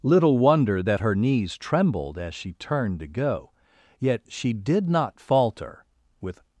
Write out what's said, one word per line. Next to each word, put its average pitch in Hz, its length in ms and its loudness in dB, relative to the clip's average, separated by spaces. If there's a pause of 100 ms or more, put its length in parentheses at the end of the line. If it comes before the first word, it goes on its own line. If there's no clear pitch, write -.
Little 160 360 4
wonder 127 420 4
that 98 180 0
her 104 140 0
knees 110 440 0
trembled 98 600 -2
as 87 160 -8
she 92 200 -12
turned 110 460 -4
to 78 80 -10
go. 120 440 -4 (480)
Yet 131 300 -2
she - 240 -4
did 151 360 -2
not 160 300 -2
falter. 120 640 -2 (340)
With 92 220 -10 (180)